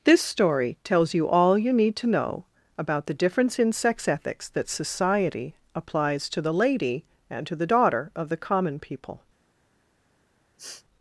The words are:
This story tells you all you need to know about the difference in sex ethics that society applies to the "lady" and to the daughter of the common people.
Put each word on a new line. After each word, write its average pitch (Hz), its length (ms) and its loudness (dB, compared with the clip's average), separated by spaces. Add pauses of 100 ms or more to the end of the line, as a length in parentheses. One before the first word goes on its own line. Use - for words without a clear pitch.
This 330 180 2
story 143 600 0
tells 170 300 2
you 160 140 0
all 180 320 4
you 233 120 0
need 220 260 2
to 240 100 -2
know 170 380 0 (300)
about 147 300 -4
the 165 80 -6
difference 190 460 2
in 226 120 4
sex - 380 -2
ethics - 400 -4
that - 220 -4
society 170 880 -2 (200)
applies 147 540 -2
to - 100 -4
the 156 140 -2
"lady" 175 500 0 (260)
and 147 160 -8
to 165 100 -6
the 165 100 -2
daughter 185 500 2
of 160 140 -6
the 160 80 -2
common 180 420 0
people. - 460 -12 (1800)